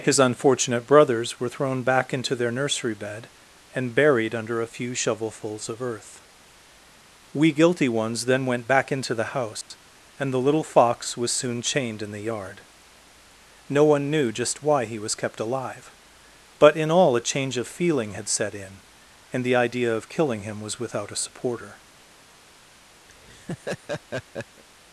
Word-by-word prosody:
His 145 Hz, -2 st, +4 dB
unfortunate 125 Hz, -2 st, +3 dB
brothers 125 Hz, -5 st, +5 dB
were 125 Hz, -, -3 dB
thrown 130 Hz, -1 st, -3 dB
back 130 Hz, 0 st, +2 dB
into 135 Hz, -1 st, -2 dB
their 120 Hz, -2 st, -1 dB
nursery 130 Hz, -2 st, -2 dB
bed, 105 Hz, +1 st, -12 dB, 0.5 s
and 125 Hz, -3 st, -4 dB
buried 120 Hz, -6 st, +4 dB
under 115 Hz, 0 st, -4 dB
a 115 Hz, -, -3 dB
few 125 Hz, +2 st, -8 dB
shovelfuls 110 Hz, -1 st, -4 dB
of 115 Hz, -, -8 dB
earth. 120 Hz, -4 st, -9 dB, 1.1 s
We 160 Hz, +3 st, +4 dB
guilty 160 Hz, -1 st, +4 dB
ones 115 Hz, 0 st, -2 dB
then 130 Hz, +1 st, +2 dB
went 120 Hz, -2 st, -2 dB
back 135 Hz, +1 st, +3 dB
into 130 Hz, -4 st, -3 dB
the -, -, -4 dB
house, -, -, -6 dB, 0.4 s
and 135 Hz, -2 st, -4 dB
the 130 Hz, -, +1 dB
little 145 Hz, +4 st, +2 dB
fox 120 Hz, -4 st, +3 dB
was 120 Hz, -1 st, -1 dB
soon 120 Hz, -2 st, -2 dB
chained 115 Hz, -5 st, -2 dB
in 105 Hz, -1 st, -9 dB
the 105 Hz, -1 st, -10 dB
yard. 100 Hz, -4 st, -8 dB, 1.1 s
No 145 Hz, +2 st, +4 dB
one 145 Hz, -2 st, +4 dB
knew 150 Hz, -6 st, +1 dB
just 120 Hz, +4 st, -3 dB
why 145 Hz, -5 st, +2 dB
he 110 Hz, 0 st, -9 dB
was 110 Hz, +1 st, -3 dB
kept -, -, -6 dB
alive, 125 Hz, +2 st, -6 dB, 0.7 s
but 150 Hz, +1 st, +9 dB
in 155 Hz, 0 st, 0 dB
all 180 Hz, -7 st, +6 dB
a -, -, -1 dB
change 135 Hz, 0 st, -2 dB
of 120 Hz, -, -3 dB
feeling 145 Hz, -, -1 dB
had 105 Hz, +1 st, -9 dB
set 105 Hz, 0 st, 0 dB
in, 95 Hz, -1 st, -15 dB, 0.5 s
and 130 Hz, -, -2 dB
the 125 Hz, 0 st, +2 dB
idea 120 Hz, -1 st, +1 dB
of 110 Hz, -, -5 dB
killing 120 Hz, -, -2 dB
him 110 Hz, 0 st, -10 dB
was 105 Hz, -1 st, -7 dB
without -, -, -7 dB
a -, -, -11 dB
supporter. 120 Hz, -3 st, -6 dB
125 Hz, 160 wpm, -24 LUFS, 115-140 Hz, 1.1 s, but